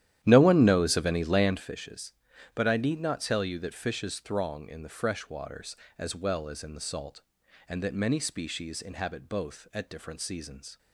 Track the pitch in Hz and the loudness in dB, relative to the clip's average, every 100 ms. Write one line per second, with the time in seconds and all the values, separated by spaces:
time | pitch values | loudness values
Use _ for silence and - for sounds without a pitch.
0 | _ _ - 123 170 175 110 92 85 - | _ _ 8 10 10 10 8 8 4 2
1 | 82 85 80 95 98 92 - - - - | 0 0 2 4 4 0 -8 -12 -14 -14
2 | - _ _ - - - 110 113 135 156 | -16 _ _ -20 -12 -2 0 2 0 -2
3 | 160 135 - 110 95 87 85 - 120 - | -4 -4 -2 -2 -2 -4 -8 -6 -6 -6
4 | 98 - - 101 87 73 76 80 78 - | -8 -10 -4 -4 -2 -6 -12 -14 -14 -4
5 | 113 101 - 76 69 - - - - - | -4 -4 -10 -10 -10 -12 -16 -18 -20 -10
6 | - 87 98 87 76 73 78 73 - 107 | -10 -4 -4 -4 -6 -10 -12 -10 -8 -8
7 | 71 - _ _ _ - - 90 95 98 | -10 -18 _ _ _ -20 -10 -6 -4 -2
8 | 107 151 - - 80 - 82 82 92 92 | 0 0 -4 -8 -8 -8 -10 -10 -12 -8
9 | 90 80 67 104 76 - - 104 - - | -8 -8 -6 -6 -6 -12 -12 -12 -10 -14
10 | - 78 - 90 73 69 - - _ | -14 -12 -8 -8 -10 -16 -18 -20 _